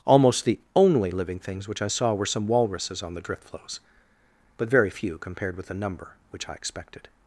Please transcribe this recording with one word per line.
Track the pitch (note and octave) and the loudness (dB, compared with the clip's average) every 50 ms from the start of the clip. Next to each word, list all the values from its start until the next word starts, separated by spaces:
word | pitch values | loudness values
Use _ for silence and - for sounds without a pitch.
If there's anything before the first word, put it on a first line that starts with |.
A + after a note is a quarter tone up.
| _ | _
Almost | - C3+ C#3 C3+ B2+ A#2 - - | 6 6 8 8 6 4 4 0
the | B2 G#2 - _ _ _ | 0 0 0 _ _ _
only | F#3 G3 F#3+ E3 B2 G2 F2+ | 4 6 6 6 2 2 0
living | F#2 F#2 F2+ F2 F#2 F#2 | -2 -4 -4 -4 -6 -8
things | - - F#2+ F#2+ G2 | -8 -8 -8 -8 -8
which | - G#2 - | -8 -6 -4
I | G#2+ | -4
saw | G#2 - - B2+ A#2 G#2+ | -4 -2 0 0 0 0
were | G2 G2+ | 0 -2
some | - - A2+ G#2+ | -2 -2 -4 0
walruses | G#2 A#2 A#2+ A#2+ G#2 F#2+ F2 - - F#2+ F2 F#2 | 2 2 2 2 2 -2 -6 -8 -8 -8 -10 -10
on | E2+ F2 | -10 -10
the | E2+ | -10
drift | E2 - F#2+ - - | -8 -8 -8 -8 -10
floes: | - - E2+ - - - - _ _ _ _ _ _ _ _ _ _ _ _ _ _ _ | -16 -16 -16 -12 -14 -14 -14 _ _ _ _ _ _ _ _ _ _ _ _ _ _ _
but | - A#2+ A2+ | -6 -2 4
very | B2+ B2+ G#2+ | 4 4 4
few | F#2 - - - F#2+ D#2+ | 4 -2 -6 -6 -6 -6
compared | D#2+ - F#2 F2+ - G#2 F#2 F2+ | -6 -10 -12 -8 -6 -6 -6 -6
with | F#2+ F2+ | -8 -10
the | - F#2 | -10 -8
number | F#2+ G#2 G2+ F#2 - - - - _ _ _ | -6 -6 -6 -6 -8 -14 -20 -20 _ _ _
which | - F#2+ - | -14 -14 -12
I | - | -12
expected. | D#2 - - - - F#2+ F2+ _ - - - - _ _ _ | -12 -12 -12 -12 -12 -12 -16 _ -20 -20 -20 -20 _ _ _